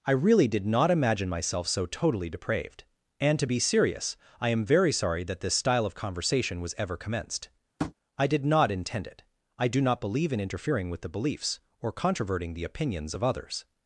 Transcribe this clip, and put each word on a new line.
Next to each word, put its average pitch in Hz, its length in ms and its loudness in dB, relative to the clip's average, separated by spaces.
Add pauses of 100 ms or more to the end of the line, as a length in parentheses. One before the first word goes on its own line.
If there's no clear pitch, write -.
I 139 100 2
really 165 340 6
did 104 180 0
not 120 240 4
imagine 113 400 2
myself 87 380 -2
so 92 180 0
totally 104 420 0
depraved. - 580 -6 (340)
And 147 200 2
to 147 60 0
be 123 160 0
serious, - 560 0 (240)
I 120 80 0
am 113 160 2
very 156 300 4
sorry 87 300 0
that 90 180 -6
this 95 120 -2
style 123 320 2
of 95 80 -4
conversation 92 680 -2
was 87 160 -6
ever 90 180 -2
commenced. - 540 -6 (680)
I 139 80 2
did 139 180 0
not 147 280 4
intend 92 340 -4
it. - 160 -18 (340)
I 123 120 0
do 127 120 2
not 127 200 2
believe 139 320 -2
in 104 80 -2
interfering 95 500 -2
with 85 120 -6
the 90 60 -8
beliefs, 107 520 -4 (200)
or 113 120 -4
controverting 92 600 -2
the 82 100 -4
opinions 82 500 -4
of 95 80 -4
others." - 440 -4 (180)